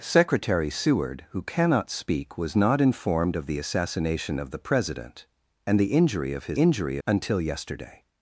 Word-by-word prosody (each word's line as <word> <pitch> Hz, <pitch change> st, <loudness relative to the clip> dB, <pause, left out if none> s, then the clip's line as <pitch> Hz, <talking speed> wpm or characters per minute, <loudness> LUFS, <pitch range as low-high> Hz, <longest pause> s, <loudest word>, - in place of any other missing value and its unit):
Secretary 115 Hz, -, +3 dB
Seward, 65 Hz, 0 st, 0 dB
who 95 Hz, -, -7 dB
cannot 165 Hz, -, +1 dB
speak, 70 Hz, -, -4 dB
was 85 Hz, +2 st, -5 dB
not 110 Hz, +8 st, +4 dB
informed 90 Hz, -10 st, +2 dB
of 80 Hz, -4 st, -4 dB
the 75 Hz, -1 st, -4 dB
assassination 80 Hz, -3 st, -2 dB
of 70 Hz, -2 st, -8 dB
the -, -, -8 dB
President, -, -, -3 dB, 0.4 s
and 105 Hz, +1 st, +3 dB
the 100 Hz, +4 st, +1 dB
injury 145 Hz, -, +2 dB
of 70 Hz, -, -8 dB
his -, -, -4 dB
injury, 150 Hz, -, +2 dB
until 100 Hz, -1 st, +1 dB
yesterday. 80 Hz, -3 st, -7 dB
90 Hz, 160 wpm, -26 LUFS, -, 0.4 s, not